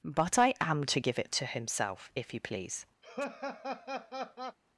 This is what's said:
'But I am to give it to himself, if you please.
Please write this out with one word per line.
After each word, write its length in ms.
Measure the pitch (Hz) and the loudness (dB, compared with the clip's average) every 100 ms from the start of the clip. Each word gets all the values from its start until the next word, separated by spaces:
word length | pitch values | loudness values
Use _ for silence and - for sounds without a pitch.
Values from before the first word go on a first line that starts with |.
'But 340 | 160 143 170 - | 0 2 4 6
I 180 | 247 - | 6 4
am 260 | 165 151 | 2 2
to 140 | 139 139 | 4 2
give 220 | 123 117 | 2 0
it 120 | - | 0
to 120 | - 127 | -2 -2
himself, 640 | 123 113 - 104 92 - | -4 -2 0 -2 -2 -8
if 200 | - - | -8 -6
you 60 | 117 | -8
please. 460 | - 101 90 - - _ - - 277 - 269 - 269 254 - 269 - 262 247 - 254 - _ | -4 -4 -4 -10 -12 _ -12 -6 -6 -6 -10 -8 -8 -8 -6 -8 -8 -8 -8 -8 -10 -10 _